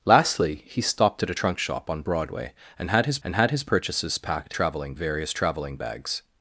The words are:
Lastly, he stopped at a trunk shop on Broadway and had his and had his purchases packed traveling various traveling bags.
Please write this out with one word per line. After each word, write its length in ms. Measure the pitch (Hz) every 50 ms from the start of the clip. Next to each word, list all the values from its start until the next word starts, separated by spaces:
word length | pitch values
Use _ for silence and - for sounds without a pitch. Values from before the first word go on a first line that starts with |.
| _
Lastly, 600 | 101 110 143 165 - - - 92 78 76 - -
he 160 | - - 123
stopped 400 | 113 - - - 110 101 - -
at 80 | - 87
a 60 |
trunk 260 | 87 - - - 90 -
shop 320 | - - 69 - - -
on 120 | 80 78
Broadway 500 | 76 95 87 82 78 - - - 62 - _ _ - - - -
and 100 | 92 87
had 160 | 101 113 117
his 140 | 147 139 - -
and 100 | 87 85
had 160 | 101 117 120
his 140 | 151 139
purchases 560 | - - - 92 - - - - - 80 - -
packed 380 | - - 82 78 - -
traveling 440 | - - 90 82 76 76 71 69 69
various 380 | 73 85 78 76 76 78 -
traveling 440 | - - 92 82 76 78 73 71 69
bags. 460 | 67 - 58 57 57 - - - - _ _ _ _